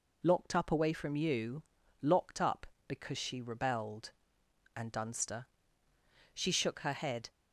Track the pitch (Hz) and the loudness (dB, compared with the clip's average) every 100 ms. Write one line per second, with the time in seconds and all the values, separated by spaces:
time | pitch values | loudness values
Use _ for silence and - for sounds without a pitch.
0 | _ _ 160 180 - 175 - 156 160 160 | _ _ 4 4 4 0 2 2 2 0
1 | 151 147 160 123 113 139 - _ _ _ | -2 0 2 0 -2 -8 -12 _ _ _
2 | 139 180 - - 165 - - _ - 139 | 4 4 4 0 0 0 -8 _ -10 -10
3 | - 139 - 127 120 113 131 120 110 107 | -6 -6 -4 -6 -6 -2 0 0 -2 -8
4 | - _ _ _ _ _ _ - 113 110 | -12 _ _ _ _ _ _ -10 -4 -4
5 | 110 117 - 110 127 _ _ _ _ _ | -4 -4 -4 -6 -10 _ _ _ _ _
6 | _ - - - 190 - 175 - 147 139 | _ -20 -20 -4 0 2 0 0 -4 -2
7 | 151 120 - _ _ | -2 -4 -8 _ _